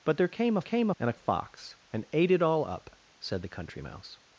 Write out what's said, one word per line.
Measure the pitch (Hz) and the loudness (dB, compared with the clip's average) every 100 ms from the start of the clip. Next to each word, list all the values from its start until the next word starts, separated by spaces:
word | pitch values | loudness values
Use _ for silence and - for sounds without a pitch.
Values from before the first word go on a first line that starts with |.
"But | - 156 | 0 2
there | 180 | 2
came | - 233 208 | 2 2 2
a | |
came | - 233 226 175 | 2 2 2 2
and | 120 | 0
a | |
fox | - - 90 - - - - _ | 0 0 0 -2 -16 -20 -20 _
and | 113 - | -6 -2
ate | 151 180 | 2 4
it | 180 | 4
all | 165 160 | 4 2
up," | 127 92 - - - _ | -2 -6 -12 -20 -20 _
said | - 95 | -6 -6
the | 87 | -6
Country | - 76 - | -10 -10 -10
Mouse. | 69 - - - _ | -12 -14 -18 -20 _